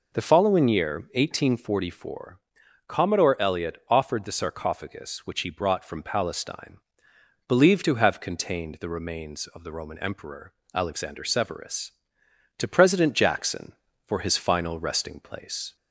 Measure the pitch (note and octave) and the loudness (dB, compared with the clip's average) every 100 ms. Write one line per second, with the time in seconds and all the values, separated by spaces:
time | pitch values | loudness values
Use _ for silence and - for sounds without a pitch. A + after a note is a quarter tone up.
0 | _ - - D#3+ G#3 F#3+ B2+ G#2 D#2 D2+ | _ -6 6 6 8 4 4 4 0 -4
1 | - B2 D#3 - C#3 A#2+ - G2+ F2+ - | -6 -2 0 2 0 0 -2 -2 -2 -6
2 | - C#2 - F#2 _ _ _ _ - - | -12 -12 -14 -20 _ _ _ _ -6 0
3 | F3+ G#3 D3+ C3 G2 F2+ E2+ - _ B2 | 2 6 4 4 2 0 -4 -6 _ 2
4 | - A#2 G2+ - E2 - F#2 D#2+ D2 - | 4 -6 -4 -4 -4 -2 -4 -2 -8 -14
5 | - - - - F2+ D2+ G2 F#2 - D#2+ | -12 -10 -8 -6 -8 -2 0 0 -4 -12
6 | - G#2 F2+ - - - - - _ _ | -4 -2 -2 -4 -8 -12 -16 -20 _ _
7 | _ _ _ _ _ B2 D#3 G3 - A#2 | _ _ _ _ _ 6 6 6 0 2
8 | G#2+ - - F2 - F2 D#2+ D2+ E2+ E2+ | 2 2 -10 -8 -6 -6 -6 -10 -8 -8
9 | E2+ E2 D#2 D2+ - - E2 D#2+ D#2 D#2 | -8 -8 -10 -10 -10 -12 -14 -12 -12 -8
10 | G2 G2+ D2+ C#2+ D2+ _ _ F2+ F2 D#2 | -8 -8 -12 -14 -18 _ _ -4 -4 -4
11 | D#2 D2 D#2 A#2+ A2 - - - - _ | -8 -8 -4 -2 -2 -8 -10 -10 -10 _
12 | _ _ _ _ _ - - - F#3 F#3 | _ _ _ _ _ -6 0 6 6 6
13 | D#3+ A2+ G2 D2 - - - _ _ _ | 0 4 2 2 -4 -6 -12 _ _ _
14 | _ G2 F#2+ - - F2 E2+ E2 D#2+ - | _ -4 -2 -2 0 0 0 -4 -4 -4
15 | - D#2 - - - - - _ _ | -6 -12 -16 -16 -10 -10 -10 _ _